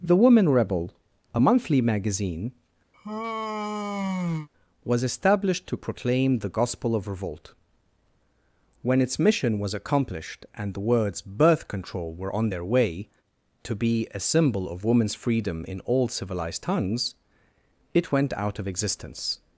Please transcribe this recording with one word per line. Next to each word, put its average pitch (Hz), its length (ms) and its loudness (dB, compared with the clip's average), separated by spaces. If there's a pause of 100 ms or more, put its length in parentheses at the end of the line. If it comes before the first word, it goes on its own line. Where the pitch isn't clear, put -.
The 170 120 4
Woman 220 340 8
Rebel, 98 400 2 (420)
a 127 80 -2
monthly 156 440 4
magazine, 104 720 -2 (2250)
was 120 180 0
established 190 640 0
to - 100 -4
proclaim 127 640 0
the 104 100 -4
gospel 117 460 -2
of 101 120 -2
revolt. 90 460 -8 (1300)
When 127 220 2
its - 160 -2
mission 139 400 2
was 101 160 -4
accomplished - 800 -4
and 101 180 -6
the 104 60 -6
words 107 420 0
"birth 139 460 2
control" 87 480 -6
were 95 200 -6
on 113 140 2
their 90 160 -2
way 101 460 0 (560)
to - 100 -4
be 113 400 2
a 101 60 -4
symbol 123 480 2
of 92 160 -8
woman's 113 300 4
freedom 104 500 -2
in 92 160 -8
all 123 260 0
civilized 90 560 -6
tongues, 123 540 -2 (800)
it - 180 2
went 139 220 2
out 104 260 -4
of 98 80 -4
existence. - 720 -6 (180)